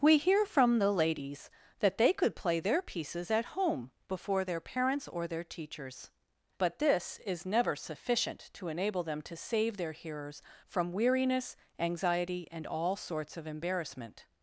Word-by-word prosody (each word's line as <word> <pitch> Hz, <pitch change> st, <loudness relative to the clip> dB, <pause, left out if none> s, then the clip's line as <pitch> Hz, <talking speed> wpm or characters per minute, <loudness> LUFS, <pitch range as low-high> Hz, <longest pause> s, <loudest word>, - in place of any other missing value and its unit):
We 305 Hz, +1 st, +10 dB
hear 385 Hz, +7 st, +4 dB
from 245 Hz, -, +6 dB
the 200 Hz, 0 st, +4 dB
ladies 160 Hz, -6 st, -1 dB, 0.3 s
that 200 Hz, 0 st, +2 dB
they 235 Hz, -, +8 dB
could 375 Hz, -, +1 dB
play 170 Hz, -3 st, +1 dB
their 220 Hz, -, +2 dB
pieces 175 Hz, -, -6 dB
at 225 Hz, +1 st, +1 dB
home 335 Hz, -, 0 dB, 0.2 s
before 190 Hz, +1 st, 0 dB
their 180 Hz, -3 st, -2 dB
parents 260 Hz, -, 0 dB
or 170 Hz, -1 st, -3 dB
their 165 Hz, 0 st, -4 dB
teachers; 150 Hz, -6 st, -10 dB, 0.5 s
but 175 Hz, -2 st, 0 dB
this 285 Hz, -, +2 dB
is 180 Hz, -4 st, -4 dB
never 225 Hz, +2 st, +3 dB
sufficient 170 Hz, -, -2 dB
to 185 Hz, -, -8 dB
enable 180 Hz, +3 st, -1 dB
them 155 Hz, -2 st, -4 dB
to 170 Hz, -, -10 dB
save 220 Hz, +4 st, 0 dB
their 170 Hz, -4 st, -2 dB
hearers 150 Hz, -2 st, -9 dB, 0.2 s
from 175 Hz, -1 st, -1 dB
weariness, 255 Hz, +4 st, +2 dB, 0.2 s
anxiety, 175 Hz, 0 st, 0 dB
and 165 Hz, -2 st, -8 dB
all 175 Hz, +4 st, 0 dB
sorts 155 Hz, -6 st, -5 dB
of 165 Hz, -2 st, -8 dB
embarrassment. 155 Hz, -, -5 dB
180 Hz, 160 wpm, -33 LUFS, 160-230 Hz, 0.5 s, We